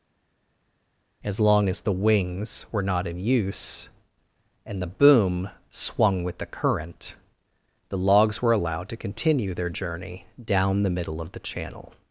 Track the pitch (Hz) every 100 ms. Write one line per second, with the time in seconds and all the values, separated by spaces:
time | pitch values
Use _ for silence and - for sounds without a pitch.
0 | _ _ _ _ _ _ _ _ _ _
1 | _ _ 110 101 104 104 101 92 - 92
2 | 107 107 90 90 107 - - 107 95 90
3 | 92 87 101 131 98 - - - - _
4 | _ _ _ _ _ _ - 98 90 -
5 | 143 135 95 90 95 - _ - - -
6 | 107 92 87 - - - 143 92 80 -
7 | - - _ _ _ _ _ _ _ 95
8 | 98 101 110 - 117 110 82 82 92 117
9 | 101 - 160 147 98 90 90 82 90 85
10 | 90 92 - - 110 95 98 98 101 87
11 | 82 80 85 - - - 80 - - -
12 | _